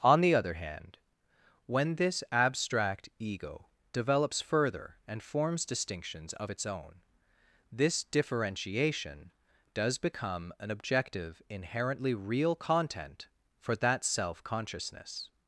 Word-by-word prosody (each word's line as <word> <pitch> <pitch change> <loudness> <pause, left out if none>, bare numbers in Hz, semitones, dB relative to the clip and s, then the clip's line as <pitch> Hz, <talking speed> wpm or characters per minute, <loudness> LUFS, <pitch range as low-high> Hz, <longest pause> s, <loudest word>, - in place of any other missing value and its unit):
On 155 - +10
the 175 -2 +7
other 90 -5 +3
hand, 80 -2 -10 0.7
when 140 +7 +2
this 180 +2 +2
abstract 120 -5 +3
ego 105 -4 -8 0.3
develops 140 +4 +3
further 150 -5 +1
and 110 +1 -7
forms 160 +6 0
distinctions 90 - -4
of 105 -1 -7
its 100 - -4
own, 90 -4 -8 0.7
this 155 +5 +3
differentiation 110 - 0 0.4
does 115 +4 +1
become 90 - -4
an 105 +1 -6
objective 100 -7 -1
inherently 120 +7 -2
real 120 +11 +1
content 160 - -1 0.3
for - - -1
that - - +3
self - - 0
consciousness. 110 -1 -6
115 Hz, 110 wpm, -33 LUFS, 95-145 Hz, 0.7 s, On